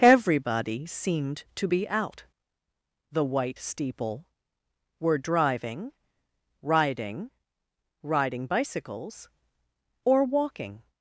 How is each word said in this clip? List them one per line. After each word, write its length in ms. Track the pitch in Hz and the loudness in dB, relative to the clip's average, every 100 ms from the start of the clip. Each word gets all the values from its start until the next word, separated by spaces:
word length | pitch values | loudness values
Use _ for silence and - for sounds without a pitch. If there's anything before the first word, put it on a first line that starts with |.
Everybody 840 | 240 254 202 147 131 113 110 113 160 | 10 8 6 0 0 -2 -2 -6 -8
seemed 560 | - 196 165 139 147 - | -6 -2 -2 -2 -6 -10
to 140 | - 185 | -6 -2
be 200 | 180 196 | -2 -2
out. 340 | 214 208 - - _ _ _ _ _ _ _ _ | -4 -6 -10 -20 _ _ _ _ _ _ _ _
The 140 | 147 139 | -2 0
white 340 | 135 127 131 | 0 -2 -6
steeple 720 | - - 139 - 113 113 - _ _ _ _ _ _ _ | -12 -6 -6 -4 -6 -6 -12 _ _ _ _ _ _ _
were 180 | 165 151 | 0 0
driving, 720 | 147 170 147 123 117 123 247 _ _ _ _ _ _ _ | 0 2 2 0 -6 -10 -12 _ _ _ _ _ _ _
riding, 720 | 143 160 147 127 107 113 240 _ _ _ _ _ _ _ | 0 2 2 -2 -8 -8 -12 _ _ _ _ _ _ _
riding 420 | 147 151 135 123 | -2 0 0 -4
bicycles, 840 | 127 190 277 160 - 107 170 - - _ _ _ _ _ _ _ | -2 -2 -2 -6 -8 -10 -10 -14 -20 _ _ _ _ _ _ _
or 180 | 254 269 | 4 4
walking. 600 | 269 285 294 - 101 104 _ _ | 4 0 -2 -6 -10 -12 _ _